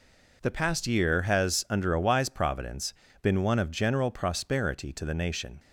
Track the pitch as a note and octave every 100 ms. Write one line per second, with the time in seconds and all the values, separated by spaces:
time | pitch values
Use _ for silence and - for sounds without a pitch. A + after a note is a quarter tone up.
0 | _ _ _ _ A#2+ - E3 E3 A#2+ A2+
1 | E2 E2 F#2+ G2 F#2 - - G#2 F#2 E2
2 | G2 B2+ C3 - D#2+ C2 B1 C2 - -
3 | _ _ G2+ F#2+ G2 A2+ E2+ D#2+ G#2+ C3+
4 | B2+ - F2+ E2+ - C3+ F#2+ B1+ C#2+ -
5 | D#2 D#2+ F2 - B1 C2 _